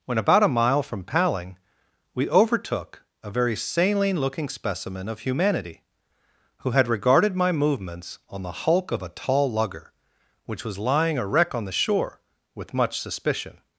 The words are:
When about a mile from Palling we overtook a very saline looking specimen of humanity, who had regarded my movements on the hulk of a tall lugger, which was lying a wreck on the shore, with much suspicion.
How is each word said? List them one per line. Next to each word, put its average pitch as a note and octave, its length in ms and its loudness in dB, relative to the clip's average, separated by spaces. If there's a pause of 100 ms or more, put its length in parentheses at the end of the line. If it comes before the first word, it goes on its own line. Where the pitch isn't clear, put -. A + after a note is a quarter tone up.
When A#2+ 120 -2
about D#3+ 260 4
a - 40 4
mile C3 360 4
from G#2 200 -6
Palling F#2+ 540 -2 (560)
we B2+ 160 -2
overtook F3+ 720 2 (200)
a G#2 80 -10
very A#2+ 240 2
saline G3 640 0
looking C3+ 300 -2
specimen F#2+ 580 -4
of A2 120 -6
humanity, C3+ 640 -2 (760)
who B2+ 140 -2
had B2 160 4
regarded C3+ 480 4
my F3+ 160 2
movements A2+ 760 -2
on G2 140 -8
the F2+ 100 -6
hulk F3+ 400 0
of G#2 100 -4
a F2 80 -8
tall C3+ 400 0
lugger, G#2+ 420 -4 (540)
which A2 180 -6
was G2+ 140 -6
lying D3 400 0
a G#2+ 80 -2
wreck D3+ 280 0
on A#2 100 -2
the F#2+ 80 -6
shore, - 480 -2 (340)
with G2 200 -10
much B2 260 0
suspicion. - 600 -6 (180)